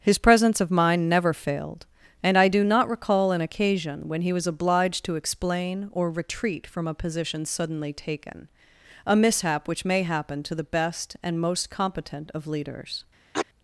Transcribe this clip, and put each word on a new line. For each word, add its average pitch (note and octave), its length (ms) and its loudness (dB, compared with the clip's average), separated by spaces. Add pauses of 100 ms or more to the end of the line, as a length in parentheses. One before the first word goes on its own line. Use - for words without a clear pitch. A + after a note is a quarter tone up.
His G3+ 160 4
presence A3+ 420 6
of F3 120 0
mind E3+ 380 4
never F3 220 4
failed, D3+ 540 -6 (380)
and F#3 140 4
I F#3+ 100 8
do G3+ 160 4
not A3+ 260 4
recall G3 420 2
an F3 100 0
occasion D#3+ 680 -2
when D#3+ 160 -4
he F3+ 100 0
was F3 140 -2
obliged F3+ 580 0
to F3 100 -4
explain F3+ 760 -4
or F3 180 0
retreat E3 560 -4
from E3 220 -6
a D#3+ 60 -4
position D#3+ 520 -4
suddenly D#3 460 -4
taken, - 560 -10 (580)
a G#3 100 4
mishap G#3+ 540 2
which E3 180 -4
may F#3+ 180 2
happen D3+ 400 -4
to E3 120 -8
the D#3+ 80 -4
best D#3+ 600 -4
and E3 180 -2
most F3 300 -2
competent D#3+ 640 -6
of D#3 120 -6
leaders. D3 580 -8 (580)